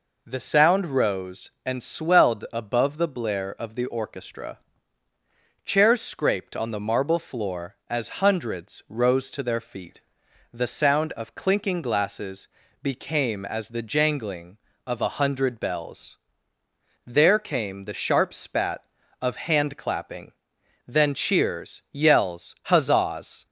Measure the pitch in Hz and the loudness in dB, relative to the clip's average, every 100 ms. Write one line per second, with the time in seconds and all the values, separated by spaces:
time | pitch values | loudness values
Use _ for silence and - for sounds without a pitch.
0 | _ _ - 123 - 151 160 196 175 135 | _ _ -8 -4 2 6 6 4 0 2
1 | 110 95 92 92 - _ 131 127 - - | 2 0 -6 -10 -14 _ -6 -2 0 0
2 | 160 180 139 110 110 117 104 120 139 151 | 4 6 6 2 -6 -8 0 2 2 0
3 | 165 127 113 101 95 - 113 113 123 117 | -4 -2 -2 -2 -4 -6 -8 -4 -4 -4
4 | 110 92 - - 58 - _ _ _ _ | -6 -8 -14 -10 -12 -12 _ _ _ _
5 | _ _ _ _ _ _ - 196 214 240 | _ _ _ _ _ _ -2 4 4 4
6 | - - 143 98 _ - 113 107 104 117 | -2 0 0 0 _ -6 -4 -4 0 0
7 | 143 170 - 123 101 90 87 _ _ 120 | 2 -2 -2 -4 -4 -4 -8 _ _ -4
8 | 110 - 196 190 123 92 85 - _ 110 | -4 2 2 2 -2 -6 -8 -16 _ 2
9 | 123 131 127 - 120 117 - 98 87 - | 4 4 0 -4 -2 -4 -4 -14 -14 -18
10 | _ _ _ _ _ 117 120 - 143 147 | _ _ _ _ _ -2 0 4 4 4
11 | 156 - 113 - - 202 202 180 127 104 | 0 -6 -10 -4 0 0 0 -2 0 0
12 | 98 - 98 95 - _ _ _ 139 127 | 0 -4 -6 -8 -12 _ _ _ -6 -6
13 | - 160 131 101 98 110 104 117 113 151 | -2 0 0 -2 -4 -6 -4 -6 -2 0
14 | 156 147 104 90 87 104 _ _ - 117 | 0 -2 -6 -8 -12 -20 _ _ -8 -2
15 | 107 - 143 131 131 117 98 87 87 - | -2 0 -2 2 -2 0 -4 -4 -8 -12
16 | - - _ _ _ _ _ _ _ _ | -14 -16 _ _ _ _ _ _ _ _
17 | - 127 160 208 - 135 104 98 98 104 | -2 4 4 4 0 -4 -2 -6 -8 -6
18 | - 151 180 - - 120 92 87 _ _ | 0 2 2 -2 -2 -2 -2 -4 _ _
19 | _ _ 127 117 - 151 147 131 - 87 | _ _ -4 -4 0 2 2 -2 -4 -4
20 | - 90 95 _ _ _ _ _ - 135 | -6 -12 -14 _ _ _ _ _ -4 0
21 | 147 139 - 190 110 85 87 - _ 143 | 0 0 0 2 2 -2 -8 -10 _ 0
22 | 156 135 98 87 - - - 175 135 123 | 6 6 4 -4 -12 -12 2 2 4 2
23 | 87 80 - - - | 2 -4 -6 -8 -10